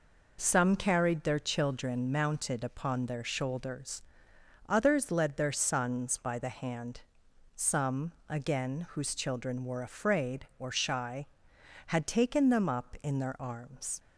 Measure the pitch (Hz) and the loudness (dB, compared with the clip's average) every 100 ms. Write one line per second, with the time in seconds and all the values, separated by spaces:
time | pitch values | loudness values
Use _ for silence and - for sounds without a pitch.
0 | _ - _ - - 190 180 190 - 175 | _ -20 _ -2 4 6 6 4 4 4
1 | 175 165 151 147 - - 143 127 131 123 | 4 2 0 0 0 0 0 0 -2 -2
2 | 127 147 151 151 - 120 123 - 143 127 | 0 0 0 -2 -2 -4 -4 -4 -2 -2
3 | 123 120 117 - 135 127 131 127 135 - | -2 -4 -4 -4 -2 -2 -6 -8 -10 -12
4 | - - - - - - - 208 277 294 | -14 -20 -20 -20 -20 -20 0 4 6 4
5 | - 165 156 139 147 - - 139 123 123 | 2 2 2 2 0 0 0 2 0 -2
6 | 123 - 127 120 127 - 127 120 120 - | -2 -4 -4 -4 -6 -6 -6 -6 -8 -12
7 | - _ - - - - - 156 131 131 | -18 _ -20 -20 -20 -4 0 2 0 0
8 | 165 - - 147 135 139 127 143 175 - | -4 -8 -6 -4 0 0 0 -4 -6 -4
9 | 139 - 147 123 127 127 127 123 123 - | -4 -4 -4 -4 -4 -4 -4 -6 -8 -2
10 | 208 196 127 131 - _ 131 - - 131 | 2 2 0 -6 -12 _ -6 -2 -2 -2
11 | 120 131 147 _ - - - - - 165 | -4 -8 -10 _ -20 -20 -20 -20 0 0
12 | 156 226 247 294 269 240 180 123 - - | 2 2 4 6 6 6 4 0 -4 -6
13 | 147 139 131 135 127 117 123 131 - - | -2 -2 -2 -4 -8 -8 -12 -12 -8 -8
14 | _ | _